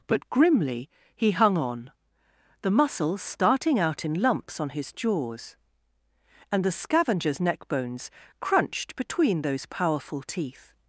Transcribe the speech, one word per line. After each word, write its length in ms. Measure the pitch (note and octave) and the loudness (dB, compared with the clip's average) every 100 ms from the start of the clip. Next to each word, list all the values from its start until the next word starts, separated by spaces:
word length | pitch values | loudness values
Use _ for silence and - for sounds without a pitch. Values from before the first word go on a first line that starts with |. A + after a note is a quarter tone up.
| - | 0
But 220 | A3 - | -2 0
grimly 600 | A#3+ F4 C#4 C#3 A#2+ C3+ _ _ | 4 6 6 2 -4 -8 _ _
he 160 | _ A3 | _ 0
hung 260 | F3 G#3+ F#3 | 4 4 4
on, 340 | B2+ A#2+ B2 _ _ _ _ _ _ _ | -2 -6 -12 _ _ _ _ _ _ _
the 100 | G3 | 2
muscles 500 | G#3 D4 - D#3 F#3+ | 4 2 0 -2 -2
starting 580 | - - G3 E3+ D#4+ B3 | -8 0 2 2 2 2
out 260 | E3 D3+ | 2 0
in 100 | D3+ | -4
lumps 460 | D#3+ B3+ E3+ - - | 0 0 0 -4 -6
on 100 | D3 | -6
his 220 | D3 C#3 | -4 -8
jaws. 640 | - A3+ F#3 A#2+ A#2 - _ _ _ _ _ _ _ _ _ - | -4 -2 0 -2 -6 -14 _ _ _ _ _ _ _ _ _ -4
And 120 | G3 | 0
the 80 | F#3 | 0
scavenger's 680 | - - D#4+ - F#3 D3+ C#3 | -4 0 0 2 0 0 0
neck 280 | F3+ - - | -2 -2 -4
bones 420 | C#3 B2 B2 - - - _ | -4 -4 -8 -12 -20 -20 _
crunched 560 | - F#4+ - - - - | 0 0 0 -6 -10 -8
between 480 | B3+ - D4 E3 | -6 0 2 2
those 220 | C#3+ C3+ - | -2 -4 -6
powerful 560 | - F3 D3+ - C#3 | -4 -2 -2 -4 -10
teeth. 520 | - - C#3 - - _ | -8 -6 -6 -8 -20 _